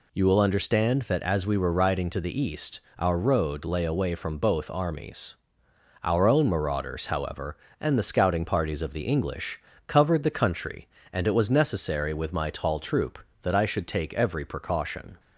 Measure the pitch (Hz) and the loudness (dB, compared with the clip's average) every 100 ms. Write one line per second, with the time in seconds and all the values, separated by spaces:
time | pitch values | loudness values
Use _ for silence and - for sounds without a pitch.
0 | _ - 95 98 101 98 - 107 113 135 | _ 0 4 6 4 2 2 2 2 0
1 | 123 92 - 101 95 104 90 85 92 92 | 0 -2 0 -2 0 0 2 2 2 2
2 | 87 95 85 120 120 76 - - _ - | -2 -2 -4 -4 -4 -4 -8 -10 _ -2
3 | 87 87 110 127 78 73 82 87 85 82 | 0 2 2 2 0 -2 -2 -2 0 0
4 | 92 85 82 78 110 82 - 92 90 78 | -2 -2 -6 0 0 0 -2 -6 -4 -6
5 | - - - - _ _ _ _ _ - | -10 -10 -10 -14 _ _ _ _ _ -8
6 | - 85 101 143 139 82 73 69 65 60 | -2 4 4 4 4 2 0 -2 -6 -8
7 | - 73 69 - 71 - - _ 151 131 | -4 -4 -4 -8 -10 -12 -20 _ 0 2
8 | - - 95 85 82 90 80 76 78 76 | 2 4 4 4 0 0 0 -2 -4 -4
9 | 69 143 76 - - - _ - - 147 | -2 0 0 -6 -10 -12 _ -20 2 4
10 | 147 165 147 - 107 82 - - - _ | 6 2 0 0 0 0 -8 -12 -18 _
11 | - 92 87 101 104 139 151 95 - 76 | -6 0 2 4 4 4 4 0 -2 -2
12 | 73 78 80 80 78 - 82 78 - 143 | -2 -2 -2 -2 -2 -2 -2 -2 0 0
13 | 71 - - _ 90 95 107 - 87 98 | 0 -6 -20 _ 0 0 2 -2 -2 -2
14 | 78 - 113 82 73 - - 85 71 - | -2 -2 -2 -2 -6 -8 -4 -2 -2 -8
15 | - - _ | -12 -20 _